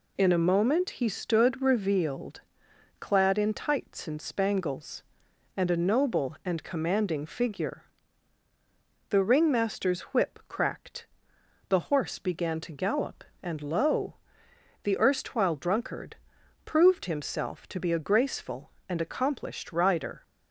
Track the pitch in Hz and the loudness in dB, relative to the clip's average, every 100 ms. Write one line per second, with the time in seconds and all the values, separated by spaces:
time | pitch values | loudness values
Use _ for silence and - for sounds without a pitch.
0 | _ - 185 175 170 190 233 320 370 - | _ 0 2 4 4 4 2 2 -2 -2
1 | 233 - - 220 240 247 262 240 190 196 | -4 -4 0 4 4 2 0 2 2 2
2 | 156 139 143 - _ _ _ _ _ _ | 0 -4 -10 -14 _ _ _ _ _ _
3 | - 196 190 196 208 214 - 294 - - | 0 2 2 2 0 -2 -2 -2 -4 -12
4 | - 151 - - 196 202 170 139 - - | -8 -8 -6 -2 0 0 -2 -6 -10 -18
5 | _ _ _ _ _ - 175 170 180 233 | _ _ _ _ _ -2 0 2 2 2
6 | 277 175 139 156 185 170 - 165 160 202 | 2 0 -2 -4 -4 -4 -4 -4 0 0
7 | 202 151 151 - 240 196 151 - _ _ | 0 -2 -4 -4 -4 -2 -6 -6 _ _
8 | _ _ _ _ _ _ _ _ _ _ | _ _ _ _ _ _ _ _ _ _
9 | _ 196 190 269 320 247 226 - 185 180 | _ 0 4 4 4 2 0 -2 -2 -2
10 | - 254 - - - - 156 - - - | 0 0 0 -4 -16 -2 -2 -2 -16 -18
11 | - _ _ _ _ _ _ 185 - 285 | -18 _ _ _ _ _ _ 0 2 0
12 | 175 - 185 170 170 160 - 143 190 285 | 0 -4 -4 -2 -2 -2 -6 -4 -2 -2
13 | 160 - - _ 175 156 147 165 294 180 | -4 -8 -20 _ -8 -6 -2 0 2 0
14 | 143 - _ _ _ _ _ _ - 196 | -2 -10 _ _ _ _ _ _ -2 2
15 | 247 277 - 240 185 151 175 214 - - | 2 2 -4 0 0 0 0 -2 -2 -10
16 | - - - _ _ _ - 302 359 359 | -12 -16 -20 _ _ _ -2 6 6 6
17 | - 147 - - 131 156 - 180 170 165 | -4 -4 -4 -4 -4 -6 -8 -4 0 -2
18 | 156 208 269 - - 127 143 _ - 170 | 2 2 2 -4 -8 -10 -10 _ -6 -4
19 | 165 - 269 277 - - - 165 185 175 | -4 -2 -2 -2 -8 -10 -6 0 2 2
20 | 113 - _ _ _ | -4 -10 _ _ _